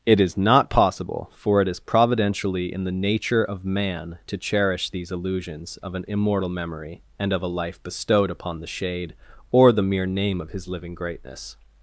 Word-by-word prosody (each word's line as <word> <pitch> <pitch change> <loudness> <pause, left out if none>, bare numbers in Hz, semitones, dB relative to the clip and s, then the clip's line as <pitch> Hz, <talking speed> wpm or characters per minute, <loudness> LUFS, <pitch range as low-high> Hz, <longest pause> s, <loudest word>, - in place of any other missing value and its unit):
It 110 -2 +6
is 90 -3 +3
not 115 +8 +5
possible, - - +1
for 100 -1 +3
it 95 - +1
is 90 -1 -4
providentially 100 -6 +1
in 95 +1 -5
the 90 - -3
nature 105 +4 +1
of 100 -2 -7
man 95 -4 -3
to 100 - -6
cherish 95 -1 0
these 90 -1 -8
illusions 90 -3 -6
of 95 -2 -9
an 95 -1 -6
immortal 105 -2 0
memory 85 -2 -8 0.2
and 100 -1 -1
of 95 - -1
a - - -2
life 85 -1 -5
bestowed 100 -3 +1
upon 85 -2 -8
the 80 - -12
shade 90 -2 -5 0.4
or 125 -1 +9
the 105 -2 +1
mere 95 -1 0
name 95 0 -1
of 80 -1 -9
his 90 -2 -9
living 85 -1 -8
greatness. 85 -7 -10
95 Hz, 190 wpm, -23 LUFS, 90-100 Hz, 0.4 s, or